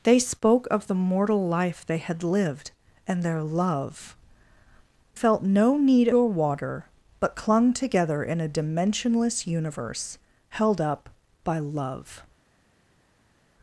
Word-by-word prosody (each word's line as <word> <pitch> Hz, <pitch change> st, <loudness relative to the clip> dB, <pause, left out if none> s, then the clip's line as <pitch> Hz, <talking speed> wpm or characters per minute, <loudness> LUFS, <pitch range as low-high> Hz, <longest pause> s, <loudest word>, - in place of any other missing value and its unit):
They 235 Hz, +2 st, +7 dB
spoke 245 Hz, 0 st, +3 dB
of 215 Hz, -1 st, -1 dB
the 200 Hz, -, -1 dB
mortal 190 Hz, +2 st, +1 dB
life 170 Hz, 0 st, -2 dB
they 165 Hz, 0 st, -2 dB
had 170 Hz, +2 st, -7 dB
lived, 170 Hz, -6 st, -1 dB, 0.4 s
and 180 Hz, -1 st, -2 dB
their 165 Hz, -2 st, -2 dB
love. 160 Hz, -2 st, -3 dB, 1.0 s
Felt 220 Hz, -5 st, +2 dB
no 210 Hz, +8 st, +4 dB
need 260 Hz, -4 st, +5 dB
or 245 Hz, -1 st, +5 dB
water, 155 Hz, -8 st, -3 dB, 0.3 s
but -, -, -1 dB
clung 230 Hz, +3 st, +3 dB
together 175 Hz, -, 0 dB
in 160 Hz, +3 st, -3 dB
a 160 Hz, -, -3 dB
dimensionless 205 Hz, +10 st, 0 dB
universe, 160 Hz, -3 st, -5 dB, 0.3 s
held 215 Hz, -4 st, 0 dB
up 150 Hz, -3 st, -3 dB, 0.3 s
by 165 Hz, -2 st, -2 dB
love. 145 Hz, -3 st, -8 dB
185 Hz, 125 wpm, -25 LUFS, 160-225 Hz, 1.0 s, They